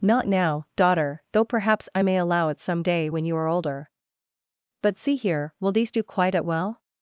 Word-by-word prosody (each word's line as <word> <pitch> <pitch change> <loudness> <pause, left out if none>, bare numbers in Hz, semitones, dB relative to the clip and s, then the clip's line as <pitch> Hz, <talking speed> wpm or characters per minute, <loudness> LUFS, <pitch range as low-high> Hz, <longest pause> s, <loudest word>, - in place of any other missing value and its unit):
"Not 225 +5 +3
now, 170 -6 +1
daughter, 160 -5 +2
though 220 +1 +4
perhaps 220 -2 +1
I 190 - +1
may 190 -1 +3
allow 175 -2 +2
it 150 - -4
some 170 -2 -2
day 170 -3 0
when 160 +1 -3
you 165 0 -1
are 160 0 -1
older. 150 -4 -2 0.9
But 205 -2 +1
see 280 0 0
here! 160 - -2
will 195 0 +1
these 225 +2 +1
do 225 -2 0
quite 185 -2 0
at 170 - 0
well?" 180 +7 -3
180 Hz, 205 wpm, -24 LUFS, 160-205 Hz, 0.9 s, though